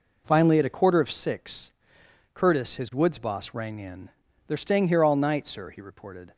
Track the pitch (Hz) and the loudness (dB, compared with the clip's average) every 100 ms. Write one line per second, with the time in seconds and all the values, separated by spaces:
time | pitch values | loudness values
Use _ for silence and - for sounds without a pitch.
0 | _ _ - 156 165 156 135 - 185 175 | _ _ 2 4 6 4 2 2 4 4
1 | 131 - 160 107 - - - _ _ _ | 0 -4 -6 -6 -10 -16 -16 _ _ _
2 | _ _ _ - 185 151 120 - 120 127 | _ _ _ 0 2 2 -2 -8 -8 0
3 | 175 143 113 98 - 120 110 107 98 90 | -2 0 -6 -6 -8 -8 -8 -8 -12 -14
4 | 92 _ _ _ _ 151 - 202 185 170 | -18 _ _ _ _ -8 0 0 4 4
5 | 156 143 143 147 - - 87 - 98 - | 4 4 0 -2 -6 -14 -14 -16 -18 -16
6 | 101 90 90 | -16 -16 -18